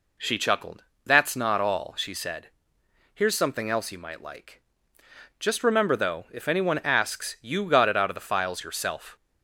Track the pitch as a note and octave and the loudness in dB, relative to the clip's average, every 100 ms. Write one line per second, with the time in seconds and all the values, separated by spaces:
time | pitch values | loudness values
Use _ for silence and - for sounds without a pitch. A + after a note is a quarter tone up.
0 | _ _ - A2 - G2+ E2 E2 _ _ | _ _ -4 -2 2 0 -2 -18 _ _
1 | - C#3+ - B2+ A#2 G2+ G2+ F#2 - - | 4 4 4 -2 0 2 2 0 -4 -8
2 | - F#2+ F2 D#2+ - _ _ _ _ _ | -8 -8 -8 -8 -14 _ _ _ _ _
3 | _ - G#3 G3+ D#3 B2 A2 A2+ - F2+ | _ -2 0 2 0 -2 -2 -2 -2 -10
4 | E2+ D#2+ D2 C#2+ - - _ _ _ _ | -10 -10 -12 -14 -18 -20 _ _ _ _
5 | _ - - _ G#3 A3 A#3+ A3 G#3 A#2+ | _ -20 -20 _ -4 0 2 4 2 2
6 | G2 E2 - A#2+ - F3 F3+ D#3 D3 B2 | 0 -2 -10 -8 -2 0 0 0 2 2
7 | G#2+ - - - A2 F3 G3 C#3 A2 G#2 | 2 -4 -10 -12 -6 -4 4 6 6 4
8 | G2 F#2+ - G2 F#2 F2+ E2 - F#2+ D#2 | 0 -2 -2 0 0 -4 -8 -6 -4 -6
9 | - - _ _ | -12 -20 _ _